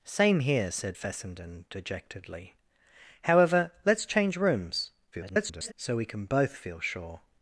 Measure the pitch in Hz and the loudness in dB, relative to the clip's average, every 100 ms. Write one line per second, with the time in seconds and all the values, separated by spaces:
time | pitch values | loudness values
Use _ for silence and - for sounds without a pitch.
0 | - - 208 185 131 135 92 - 101 90 | -10 2 4 4 4 2 0 -4 -6 -6
1 | 101 - 95 90 85 85 - 98 87 92 | -8 -8 -12 -12 -12 -14 -12 -12 -8 -10
2 | _ 98 90 85 95 _ _ _ _ - | _ -16 -14 -16 -16 _ _ _ _ -20
3 | - _ - 170 170 175 170 _ 196 220 | -20 _ 4 6 8 4 0 _ 2 2
4 | - 214 202 180 196 120 85 - - _ | 2 0 0 2 2 2 -2 -8 -10 _
5 | _ - 90 98 208 - - - - 117 | _ -14 0 0 0 -10 -12 -10 -4 -2
6 | 113 107 101 135 139 - - 82 - 92 | -2 -6 0 2 2 -2 -12 -8 -8 -6
7 | 82 82 _ _ | -10 -14 _ _